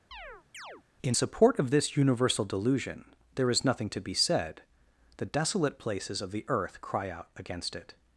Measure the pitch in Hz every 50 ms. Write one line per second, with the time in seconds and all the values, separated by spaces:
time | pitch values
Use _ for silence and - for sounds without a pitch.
0 | _ _ 988 880 698 587 466 370 _ _ - - 906 - 571 392 _ _ _ _
1 | - 135 120 - 131 120 - - 220 247 269 - 147 120 135 151 - - - 147
2 | 139 135 127 117 127 120 - - 107 98 107 95 101 123 139 117 - 98 78 67
3 | - - - _ _ _ _ - 131 123 117 - - 135 120 - 110 98 - 107
4 | 92 95 92 - - - 175 127 85 80 82 - - _ _ _ _ _ _ _
5 | _ _ - - 117 101 - 139 160 - - 202 151 139 - - - 117 104 92
6 | - - 104 82 104 92 98 107 - - 139 107 90 - - - - - - 107
7 | 98 95 85 85 - _ _ - 92 - 90 87 - - - 85 82 - - _
8 | _ _ _